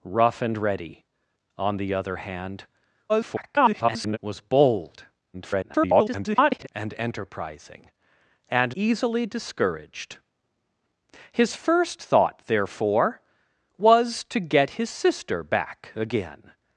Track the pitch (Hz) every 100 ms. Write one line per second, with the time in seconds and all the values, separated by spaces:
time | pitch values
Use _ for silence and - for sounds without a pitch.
0 | 95 104 117 - 120 110 104 98 82 76
1 | _ _ _ _ _ - 98 101 98 95
2 | 95 90 - 90 92 98 - _ _ _
3 | _ 220 233 - - - 247 208 117 113
4 | 107 107 104 98 _ 131 139 107 78 -
5 | - _ _ 92 - 98 95 311 320 -
6 | 214 208 208 208 294 - - 107 107 101
7 | 117 110 95 - 80 78 - - - _
8 | _ _ _ _ _ 127 127 180 214 226
9 | 240 233 240 233 - - 101 80 76 -
10 | - - _ _ _ _ _ _ _ _
11 | _ - - - 233 - - 339 349 -
12 | - 120 90 - - 110 98 - 107 104
13 | 185 240 _ _ _ _ _ _ 214 226
14 | 240 226 - - 160 147 139 - 226 -
15 | 370 - - 90 78 107 82 - - 110
16 | 110 113 85 71 - _ _